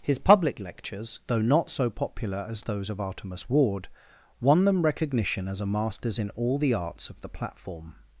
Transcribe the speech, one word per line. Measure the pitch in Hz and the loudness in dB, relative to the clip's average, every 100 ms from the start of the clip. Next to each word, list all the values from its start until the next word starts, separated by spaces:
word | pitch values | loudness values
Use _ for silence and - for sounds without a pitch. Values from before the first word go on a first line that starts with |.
His | - 135 | 0 0
public | 180 196 165 - | 6 6 6 -2
lectures, | 92 - - 101 113 - - | -10 -10 -10 -6 -4 -4 0
though | 117 | 2
not | 110 151 - | 4 4 4
so | - 123 | 2 2
popular | - 135 - 104 95 98 | -2 -6 -4 -4 -4 -2
as | 113 | -2
those | - 104 98 | -2 -4 -4
of | 98 | -4
Artemus | 98 95 95 90 - | -6 -6 -6 -4 0
Ward, | 139 123 98 - - - - _ _ | 2 2 0 -8 -18 -20 -20 _ _
won | 123 165 | 4 6
them | 196 185 | 4 4
recognition | 160 - 151 127 101 - 95 | 0 0 -2 0 0 -2 -2
as | 98 | -2
a | |
masters | 101 104 110 - 117 107 | -2 -2 -2 -2 -2 -2
in | 101 | -2
all | - 120 139 | -2 -2 0
the | 143 | 0
arts | 107 85 - - | 0 -2 -2 -4
of | - | -2
the | - | -12
platform. | - - - - 82 80 - - - | -8 -8 -8 -12 -10 -12 -16 -20 -20